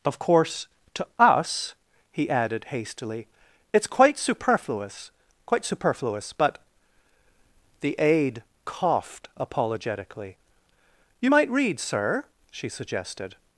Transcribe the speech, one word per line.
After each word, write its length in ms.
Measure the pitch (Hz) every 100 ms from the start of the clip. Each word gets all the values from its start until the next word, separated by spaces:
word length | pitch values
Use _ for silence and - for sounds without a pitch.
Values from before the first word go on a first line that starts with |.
Of 140 | 147 -
course, 480 | - 170 160 - - _ _
to 100 | - - -
us," 540 | 240 127 165 - - - _ _ _
he 200 | - -
added 360 | 135 113 110
hastily, 640 | - 131 104 - 113 113 107 _ _ _ _
"it's 140 | 214 -
quite 320 | - 269 285
superfluous 920 | - 233 - 233 - 107 101 - - _ _ _ -
quite 160 | 233
superfluous, 680 | - - 175 - 123 104 -
but" 260 | - 147 - _ _ _ _ _ _ _ _ _ _ _ _
The 120 | 147 -
aide 420 | 151 160 139 113 _ _
coughed 640 | - - 180 123 - - - -
apologetically. 1000 | 127 - 113 110 117 101 95 - 98 - _ _ _ _ _ _ _ _
"You 100 | 247
might 220 | 294 302
read, 320 | 254 254 135
sir," 420 | - 107 104 226 - _ _
she 200 | - 117
suggested. 640 | - 131 107 90 - 95 - _